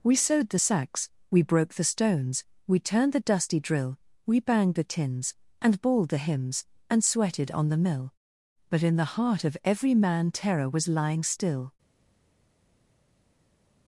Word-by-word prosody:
We 245 +2 +5
sewed 290 -2 +3
the 185 - 0
sacks, 135 -6 +1 0.2
we 175 -2 +5
broke 165 +1 +1
the 175 - -2
stones, 150 - +1 0.2
We 185 -1 +4
turned 225 - +1
the 280 -6 -1
dusty 185 -5 +1
drill: 135 -3 -3 0.3
We 230 +2 +4
banged 220 -8 +2
the 165 - -1
tins, 135 -6 -4 0.3
and 220 -6 +3
bawled 240 - +1
the 150 -3 -1
hymns, 135 -5 -3 0.2
And 230 -1 +3
sweated 180 -12 +1
on 155 0 -1
the 155 +1 0
mill: 145 -7 -1 0.6
But 165 -1 0
in 165 0 +3
the 165 +5 -2
heart 230 -7 0
of 155 -3 -2
every 225 +7 +2
man 170 -5 +3
Terror 175 -8 -1
was 160 +4 -1
lying 160 0 -1
still. 135 -8 -2
170 Hz, 160 wpm, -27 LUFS, 150-215 Hz, 0.6 s, We